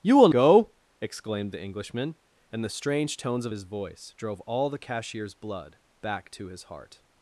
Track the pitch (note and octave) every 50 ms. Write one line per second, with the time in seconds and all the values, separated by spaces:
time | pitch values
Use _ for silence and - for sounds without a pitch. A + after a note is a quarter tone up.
0 | - F#3+ C4 C#4+ B3+ F3+ C#3+ B2 B2+ D3+ F#3 G#3+ G#3+ - _ _ _ _ _ _
1 | - G#2+ - - _ A2 G#2+ G#2 G2+ G2+ F#2 D#2+ F2+ G2 F#2+ G#2 G2+ - - A#2
2 | C3 D#3+ D#3+ _ _ _ _ _ _ _ - A2+ A2+ G#2 - - - C#3+ C#3+ D3
3 | D3+ C#3+ - - - C3 B2 B2 A#2+ A#2+ A2 G2+ G2 F2+ G#2 G#2 G2 E2+ - -
4 | - - _ - A#2 G#2+ G#2 F2+ - - A#2 B2+ C#3 D3 C#3+ C#3 - - B2 A#2
5 | A2 - - A2 G#2+ G2+ - _ - G#2+ G2 F#2 D2+ C#2+ - _ _ _ _ _
6 | - G#2+ G#2 G2 - - - - G#2 F#2 F#2 F2 - _ - D2 - _ - _
7 | _ _ _ _